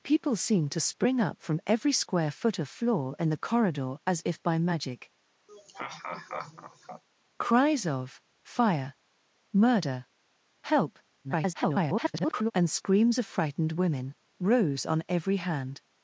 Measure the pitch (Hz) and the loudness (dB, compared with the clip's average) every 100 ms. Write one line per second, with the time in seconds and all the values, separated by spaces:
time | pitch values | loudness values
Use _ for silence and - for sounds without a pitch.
0 | - 311 302 214 - 202 147 170 - - | 2 0 2 -2 2 2 2 -2 -4 0
1 | 240 262 170 - - 160 - 226 294 269 | 0 2 0 -2 -4 -4 0 0 2 -2
2 | - 180 156 - 233 - 143 - 240 196 | -2 0 0 0 -2 -2 -8 -4 0 0
3 | 131 - 165 151 - 233 208 143 131 135 | -2 -2 -2 -2 0 2 2 0 -4 -4
4 | - 175 - 165 175 165 175 165 135 123 | -4 -2 -4 -4 -2 0 0 -2 -4 -10
5 | - _ _ _ _ - - - - - | -16 _ _ _ _ -20 -20 -14 -12 -12
6 | - - - - - - - _ - - | -12 -12 -10 -12 -12 -16 -20 _ -18 -18
7 | _ _ _ _ - 240 285 294 170 135 | _ _ _ _ 2 4 4 2 0 -2
8 | 127 - _ _ - - 226 156 135 - | -4 -12 _ _ -8 2 2 2 -2 -12
9 | _ _ _ _ _ 196 233 233 143 127 | _ _ _ _ _ 4 4 4 0 -6
10 | - _ _ _ _ _ - 302 147 _ | -8 _ _ _ _ _ 0 2 2 _
11 | _ _ 135 160 180 - 208 139 151 190 | _ _ -4 -2 -2 0 0 2 2 0
12 | - - 302 - 220 185 170 - - 196 | -2 -2 -4 -2 -2 2 0 0 2 4
13 | 233 233 220 - 156 - 160 160 180 139 | 4 2 -2 -2 -2 -2 -2 0 0 -2
14 | 131 - _ _ 185 247 170 139 - 160 | -6 -12 _ _ 0 2 2 -2 -2 -2
15 | - 175 190 196 175 147 131 139 _ _ | 0 -4 0 -2 -2 -4 -6 -10 _ _